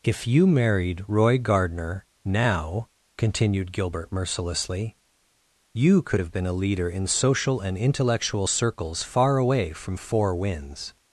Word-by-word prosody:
"If 115 Hz, -, -1 dB
you 150 Hz, +10 st, +5 dB
married 100 Hz, -, +2 dB
Roy 110 Hz, +4 st, +4 dB
Gardner, 95 Hz, -6 st, -1 dB, 0.2 s
now," 105 Hz, -1 st, -1 dB, 0.3 s
continued 100 Hz, -3 st, 0 dB
Gilbert 90 Hz, -3 st, -5 dB
mercilessly, 90 Hz, +3 st, -3 dB, 0.8 s
"YOU 170 Hz, +9 st, +5 dB
could 105 Hz, -, -1 dB
have 85 Hz, -3 st, -5 dB
been 90 Hz, -1 st, -3 dB
'a 90 Hz, -, -2 dB
leader 90 Hz, -1 st, -1 dB
in 95 Hz, +1 st, -5 dB
social 130 Hz, +4 st, +2 dB
and 95 Hz, -1 st, -4 dB
intellectual 120 Hz, -6 st, 0 dB
circles 85 Hz, -8 st, -1 dB
far 135 Hz, +2 st, +2 dB
away 125 Hz, -9 st, +1 dB
from 85 Hz, +5 st, -8 dB
Four 100 Hz, 0 st, -1 dB
Winds.'" 75 Hz, -7 st, -6 dB
100 Hz, 135 wpm, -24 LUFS, 90-115 Hz, 0.8 s, you